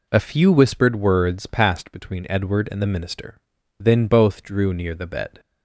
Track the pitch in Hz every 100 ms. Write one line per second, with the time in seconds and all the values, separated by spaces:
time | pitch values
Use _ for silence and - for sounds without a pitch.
0 | _ 110 - 143 185 160 135 - 123 110
1 | 101 92 90 90 - - 107 85 - 92
2 | - 92 90 95 95 101 104 101 101 92
3 | 82 - - _ _ _ _ _ 104 117
4 | 110 117 107 - - 98 98 87 85 85
5 | 87 - - - _ _